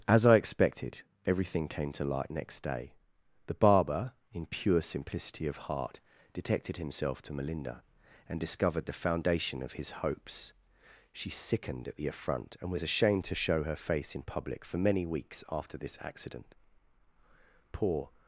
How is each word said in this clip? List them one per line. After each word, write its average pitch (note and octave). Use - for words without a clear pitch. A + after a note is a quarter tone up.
As A2
I A#2
expected, -
everything F2+
came D2
to D2
light C#2
next -
day. C2
The -
barber, F#2+
in E2
pure F2
simplicity -
of C#2+
heart, C#2
detected -
himself C#2+
to C#2+
Melinda, C#2
and E2
discovered D#2+
the -
foundation E2+
of C2
his -
hopes; -
she -
sickened -
at -
the D2
affront, -
and F2+
was F2
ashamed G2
to -
show D#2+
her D#2
face -
in C2+
public -
for -
many F#2+
weeks D#2+
after D2+
this C2
accident. -
Poor D#2